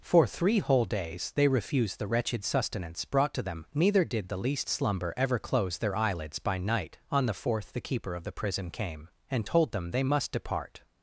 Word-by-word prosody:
For 170 -2 +7
three 200 +6 +2
whole 135 - +4
days 90 -3 -3
they 145 0 +6
refused 125 -4 +1
the 105 - -3
wretched 115 0 0
sustenance 100 - -1
brought 140 +1 +2
to - - -1
them; 85 -4 -7
neither 185 +6 +5
did 110 - -4
the - - -3
least 130 +8 -1
slumber 90 -5 0
ever 130 -1 +2
close 100 -7 0
their 105 -4 -1
eyelids 90 -8 -1
by 95 - -1
night: 100 -1 -2
on 140 -3 +3
the 105 -6 -1
fourth 110 -1 -2
the 125 - -3
keeper 105 -9 -4
of 90 - -7
the - - -7
prison 95 -4 -3
came, 85 -7 -6 0.2
and 120 -5 -1
told 165 +9 +3
them 85 -4 -3
they 130 +2 +1
must 145 +1 +1
depart. - - -5
110 Hz, 205 wpm, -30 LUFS, 90-135 Hz, 0.2 s, For